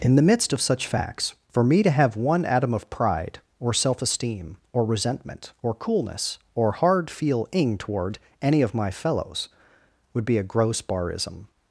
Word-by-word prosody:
In 125 +1 +5
the 145 - +8
midst 230 +7 +5
of 140 - 0
such - - +1
facts, - - -2 0.2
for 120 - +3
me 160 - +6
to 190 - +5
have 135 -6 +4
one 155 +10 +2
atom 125 -4 +2
of 110 - -4
pride, - - -2 0.2
or 120 - -1
self 125 +3 +2
esteem, 105 -8 -2 0.2
or 120 -2 +2
resentment, 110 -3 -3
or 115 -2 -2
coolness, 215 - -2 0.2
or 115 -2 +2
hard 175 - +2
feel 135 -7 -1
ing 140 - +1
toward 100 +1 -5 0.2
any 140 +1 +4
of 115 - -1
my 105 -4 -1
fellows, 95 - -3 0.7
would 120 -3 -1
be 115 -1 +2
a - - -2
gross 115 +3 0
barism. 90 -3 -5
120 Hz, 180 wpm, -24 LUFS, 110-145 Hz, 0.7 s, the